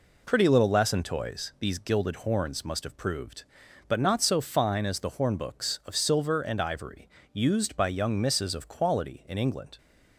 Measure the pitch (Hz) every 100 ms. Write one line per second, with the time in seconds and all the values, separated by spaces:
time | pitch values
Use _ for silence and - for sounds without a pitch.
0 | _ _ - 240 180 131 104 104 110 98
1 | 80 78 58 - - _ 104 85 - 107
2 | 95 82 110 110 80 67 82 80 - -
3 | 95 78 60 - - - - - _ 110
4 | 160 226 - 175 - 151 113 101 104 92
5 | 90 - 131 95 69 - - - - -
6 | - 151 147 160 123 110 82 82 73 -
7 | - - _ 104 131 214 208 - 95 92
8 | 107 104 127 - 95 78 - - 175 131
9 | 71 - - 95 127 73 - - _ _
10 | _